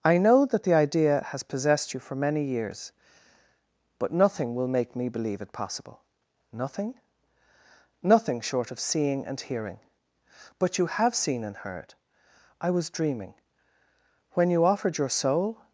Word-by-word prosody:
I 165 +2 +6
know 235 +9 +7
that 230 -6 -1
the 180 - +4
idea 150 -2 +4
has 140 -2 -7
possessed 150 +1 +1
you 130 - -6
for 135 - -11
many 145 +2 0
years, 115 -7 -5 1.1
but - - -3
nothing 170 -9 +2
will 125 0 -1
make 125 -2 -1
me 125 0 -3
believe 110 -3 -5
it - - -12
possible." - - -8 0.5
"Nothing?" 200 - -6 1.0
"Nothing 215 - +4
short 125 +1 -3
of 125 - -11
seeing 140 -4 0
and 135 0 -7
hearing." 110 -7 -7 0.8
"But 185 0 0
you 180 - +3
have 230 +7 +1
seen 135 - 0
and 105 -1 -9
heard." - - -11 0.7
"I 175 - 0
was 175 -2 0
dreaming." 145 - -4 1.0
"When 175 0 +3
you 170 -1 +4
offered 190 -2 +2
your 140 -3 -1
soul?" 175 - +1
150 Hz, 155 wpm, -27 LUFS, 125-180 Hz, 1.1 s, know